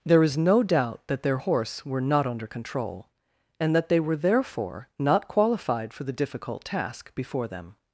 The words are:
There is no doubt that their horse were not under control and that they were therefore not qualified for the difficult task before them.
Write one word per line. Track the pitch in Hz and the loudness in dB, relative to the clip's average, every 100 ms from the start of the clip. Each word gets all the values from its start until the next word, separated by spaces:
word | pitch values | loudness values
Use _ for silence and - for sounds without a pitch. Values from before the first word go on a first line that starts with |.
There | - 165 | 6 6
is | 160 139 | 6 4
no | 165 220 | 4 4
doubt | 208 160 120 - - | 4 2 0 -6 -6
that | 139 | -2
their | 139 131 | 0 -2
horse | 190 139 110 - | 0 0 -2 -8
were | 143 131 | -6 -2
not | 131 147 127 | 2 2 0
under | 117 110 | -6 -10
control | 117 113 135 110 90 - _ _ _ _ _ | -10 -8 -6 -6 -10 -16 _ _ _ _ _
and | 160 160 | 2 2
that | 165 | 4
they | 170 | 2
were | 156 156 | 2 0
therefore | 175 233 262 - 95 92 - - | 2 2 0 -6 -6 -8 -14 -2
not | 143 185 - | 2 2 2
qualified | - 220 233 - 117 110 | 2 2 2 -2 -4 -4
for | - | -8
the | 135 | -8
difficult | 127 143 127 - 113 | -4 -4 -4 -8 -10
task | - 185 110 - - | -6 -6 -6 -10 -12
before | - 127 139 117 | -10 -6 -6 -6
them. | 90 87 107 _ | -8 -14 -20 _